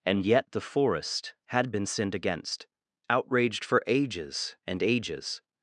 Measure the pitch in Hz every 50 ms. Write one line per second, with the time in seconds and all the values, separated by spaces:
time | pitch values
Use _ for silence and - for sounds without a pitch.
0 | _ 92 98 101 90 101 117 131 - _ - 107 - - - 143 139 123 90 76
1 | - - - - - - - _ _ - - 123 127 123 104 104 101 98 - -
2 | 107 98 90 95 85 98 87 78 - - - - - _ _ _ _ _ _ _
3 | _ - 123 131 - - 127 123 120 120 113 - - - 147 123 - 90 120 139
4 | 143 127 98 87 76 69 65 - - - - _ _ - 92 90 85 107 123 120
5 | 95 85 78 67 - - - - _ _ _ _